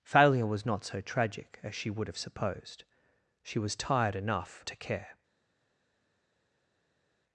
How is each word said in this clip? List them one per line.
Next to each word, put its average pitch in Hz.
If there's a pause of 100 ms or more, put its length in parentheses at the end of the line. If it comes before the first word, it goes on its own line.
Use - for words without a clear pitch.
Failure 139
was 104
not 110
so -
tragic -
as 110
she -
would 104
have 98
supposed; - (600)
she -
was 104
tired 113
enough 98
to -
care. - (2250)